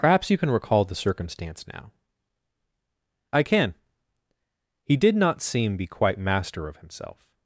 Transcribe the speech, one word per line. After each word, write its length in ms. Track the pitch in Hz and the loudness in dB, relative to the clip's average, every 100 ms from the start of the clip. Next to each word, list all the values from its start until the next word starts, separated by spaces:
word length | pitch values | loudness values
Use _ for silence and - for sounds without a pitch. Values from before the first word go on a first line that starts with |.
Perhaps 300 | 156 185 - | 4 2 2
you 60 | 196 | 0
can 100 | 156 | 2
recall 340 | 113 - 107 | 0 4 2
the 120 | 95 | 2
circumstance 720 | 95 101 - 85 - 82 78 - | 0 -2 -2 -6 -8 -12 -12 -14
now." 240 | - 107 _ _ _ _ _ _ _ _ _ _ _ _ _ _ | -16 -18 _ _ _ _ _ _ _ _ _ _ _ _ _ _
"I 120 | 143 | 0
can." 320 | 151 214 120 - _ _ _ _ _ _ _ _ _ _ | 2 2 2 -4 _ _ _ _ _ _ _ _ _ _
He 140 | - 139 | -2 4
did 180 | 208 | 4
not 280 | 214 180 - | 4 0 0
seem 340 | - 123 110 95 | -4 -2 -2 -4
be 80 | |
quite 320 | 90 - 101 95 | -8 0 0 0
master 500 | 95 98 92 - 76 | -2 -2 -2 -10 -12
of 100 | - | -14
himself. 580 | 82 - - - _ _ | -20 -16 -16 -16 _ _